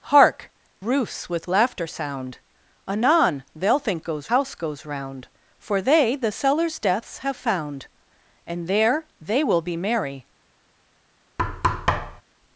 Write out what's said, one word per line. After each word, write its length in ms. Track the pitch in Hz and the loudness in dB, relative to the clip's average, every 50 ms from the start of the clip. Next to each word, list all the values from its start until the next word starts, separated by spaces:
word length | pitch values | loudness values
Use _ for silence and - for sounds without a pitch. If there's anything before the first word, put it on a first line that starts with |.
| - | -2
Hark! 460 | - 285 294 240 165 - - - - _ _ _ _ _ _ | 6 8 8 8 8 6 -4 -20 -20 _ _ _ _ _ _
roofs 500 | 190 220 262 285 233 - - - - - | -4 -2 0 0 0 -2 -6 -14 -8 -6
with 180 | 175 165 - | -6 -6 -2
laughter 400 | 175 180 196 233 262 - - 170 | 0 2 2 2 2 0 -6 -8
sound! 520 | 156 - - 156 143 139 135 131 127 123 - _ _ _ _ _ _ _ _ _ - | -8 -6 -6 -6 -6 -4 -6 -8 -8 -10 -14 _ _ _ _ _ _ _ _ _ -4
Anon 540 | 196 214 233 262 330 330 269 185 151 135 - _ _ | -2 2 2 4 4 4 4 2 0 -2 -8 _ _
they'll 240 | 156 180 202 240 - | -2 2 2 2 2
think 260 | - 226 180 160 | 2 -2 -4 -2
goes 280 | - - 156 147 139 - | -4 -4 -6 -6 -2 0
house 240 | 233 262 277 - - | 0 0 0 -2 -6
goes 280 | - 170 156 147 139 - | -6 -6 -6 -6 -6 -8
round, 440 | 151 147 139 139 135 135 131 127 - _ _ _ _ _ _ | -8 -6 -6 -6 -8 -8 -10 -14 -16 _ _ _ _ _ _
For 200 | - - 208 196 | -4 -2 -2 0
they 360 | 185 247 302 330 262 220 269 | 2 4 4 4 4 2 0
the 160 | 269 254 214 | 0 -2 -4
cellar's 480 | 202 - - 269 285 311 339 330 - - | -2 0 0 0 2 2 0 -2 -4 -2
depths 400 | - 196 180 220 - - - - | 0 0 0 0 -4 -10 -18 -8
have 180 | - 277 262 | -6 -6 -8
found. 480 | - - 247 196 170 151 147 143 135 - - _ _ _ _ _ _ _ _ _ _ _ | -4 -2 -2 -2 0 -2 -6 -8 -10 -12 -16 _ _ _ _ _ _ _ _ _ _ _
And 200 | - 175 175 170 | -8 -6 -6 -2
there 420 | 165 196 214 220 226 269 320 320 _ _ _ | 0 2 2 2 2 2 0 -4 _ _ _
they 220 | 156 170 214 277 311 | -6 -2 0 0 2
will 180 | 254 185 170 | 2 2 2
be 160 | 160 180 170 | 2 -2 -4
merry. 480 | 170 185 208 240 220 160 139 139 135 - _ _ _ _ _ _ _ _ _ _ _ _ _ _ _ _ _ _ _ _ _ _ - - - - - - - - - - - - - - - - - _ _ _ _ _ _ _ | -4 -2 -2 -2 -2 -2 -4 -6 -10 -14 _ _ _ _ _ _ _ _ _ _ _ _ _ _ _ _ _ _ _ _ _ _ -4 -4 -4 -4 -2 -2 -2 -2 0 -2 -2 -2 -2 -6 -10 -16 -20 _ _ _ _ _ _ _